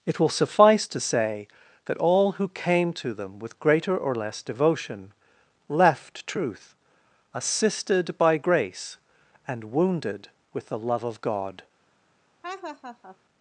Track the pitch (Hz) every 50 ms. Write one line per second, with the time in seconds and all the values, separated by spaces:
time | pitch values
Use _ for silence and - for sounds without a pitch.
0 | _ - 160 - 165 147 - - 151 - - - 208 214 220 208 - - - 151
1 | - - - 120 110 110 107 104 104 _ _ _ _ _ _ _ _ - 147 -
2 | 160 170 180 196 196 202 185 - 196 185 _ - - 175 175 175 175 170 165 -
3 | - 127 107 101 101 95 98 104 110 113 - _ - 151 151 160 - 196 185 185
4 | - 139 127 117 107 107 107 - - - 113 117 147 160 160 - - - 120 101
5 | 95 101 _ _ _ _ _ _ _ _ _ _ _ - 147 160 185 165 139 -
6 | - - _ - - - - 220 170 123 92 - - - _ _ _ _ _ _
7 | _ _ _ _ _ _ - 127 - - - - 220 214 - - - - 202 185
8 | 175 170 165 _ 165 160 160 151 - 180 180 151 107 92 - - - - - _
9 | _ _ _ _ _ _ _ _ _ - 127 117 110 107 117 151 180 190 180 160
10 | - 110 101 101 101 - _ _ _ _ _ 139 - - - 110 110 120 120 113
11 | 113 120 110 - - 120 107 101 95 98 95 92 - _ _ _ _ _ _ _
12 | _ _ _ _ _ _ _ _ - 349 381 370 359 311 294 285 - 254 233 _
13 | - 185 190 _ _ _ _ _